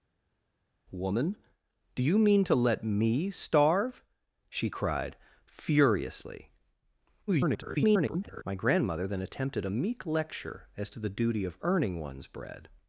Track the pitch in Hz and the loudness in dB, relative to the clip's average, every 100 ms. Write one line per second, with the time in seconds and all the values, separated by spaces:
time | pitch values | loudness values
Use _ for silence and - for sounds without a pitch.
0 | _ _ _ _ _ _ _ _ _ 90 | _ _ _ _ _ _ _ _ _ -4
1 | 95 107 156 208 _ _ _ _ _ - | 0 0 0 -4 _ _ _ _ _ -2
2 | 127 208 208 202 190 139 120 107 110 101 | 2 4 6 4 4 4 4 2 0 2
3 | 113 120 190 - - 151 147 185 247 - | 2 2 -2 -4 2 4 4 2 -2 -8
4 | _ _ _ _ _ - 110 - 90 73 | _ _ _ _ _ -4 -4 -2 -2 -2
5 | 69 - - _ _ - - 147 139 95 | -4 -10 -20 _ _ -10 2 6 6 4
6 | 64 - - 50 - _ _ _ _ _ | 0 -8 -10 -14 -16 _ _ _ _ _
7 | _ _ - 170 156 113 - - 214 208 | _ _ 0 2 2 0 -4 2 4 4
8 | 135 180 - - - 95 110 175 107 80 | 2 -2 -6 -10 -8 -2 2 2 2 0
9 | 95 95 92 - 135 113 95 107 190 247 | -2 -2 -4 -4 -4 -2 -2 -2 -2 -4
10 | 175 160 156 - - - - - 101 117 | -4 -4 -4 -8 -10 -12 -14 -8 -8 -4
11 | 104 101 117 110 95 - 170 190 110 87 | -6 -2 -2 0 -4 -4 -2 0 0 -2
12 | 73 67 - - 52 50 - - | -6 -10 -12 -12 -12 -14 -18 -20